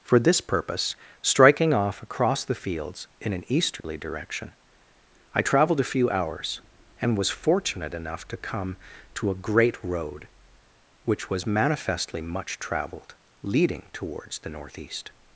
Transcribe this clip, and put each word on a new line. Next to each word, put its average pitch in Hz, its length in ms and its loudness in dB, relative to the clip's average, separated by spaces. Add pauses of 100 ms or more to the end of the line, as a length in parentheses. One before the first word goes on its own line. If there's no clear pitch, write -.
For 123 160 6
this 139 220 4
purpose, - 540 -4 (260)
striking 143 520 8
off 101 280 0
across 123 420 0
the 123 120 -2
fields, 80 520 -6 (120)
in 107 140 -2
an 90 140 -4
easterly 117 500 -2
direction, 78 560 -8 (800)
I 107 80 4
traveled 147 380 4
a 131 120 0
few 123 180 4
hours, 82 520 -2 (380)
and 120 180 2
was 98 120 2
fortunate 151 640 0
enough 82 360 -8
to - 80 -8
come 95 400 -6 (380)
to 101 160 0
a 95 40 -2
great 110 480 2
road, 80 440 -6 (800)
which - 240 -2
was 92 180 -2
manifestly 107 760 0
much 85 380 -6
traveled, 76 560 -6 (280)
leading 101 500 0
towards - 460 -8
the - 100 -10
northeast. 76 600 -12 (240)